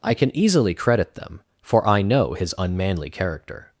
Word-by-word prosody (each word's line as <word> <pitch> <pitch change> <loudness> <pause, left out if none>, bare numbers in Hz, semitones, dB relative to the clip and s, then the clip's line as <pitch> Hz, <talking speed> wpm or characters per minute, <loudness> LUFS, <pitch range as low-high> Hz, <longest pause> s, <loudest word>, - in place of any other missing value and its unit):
I 115 - +1
can 130 +4 0
easily 160 - +3
credit 120 +7 0
them, - - -16 0.2
for 110 -1 +1
I 105 -1 +4
know 125 +8 +1
his 90 -4 -5
unmanly 90 -4 -3
character. 85 -4 -8
100 Hz, 175 wpm, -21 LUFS, 90-120 Hz, 0.2 s, I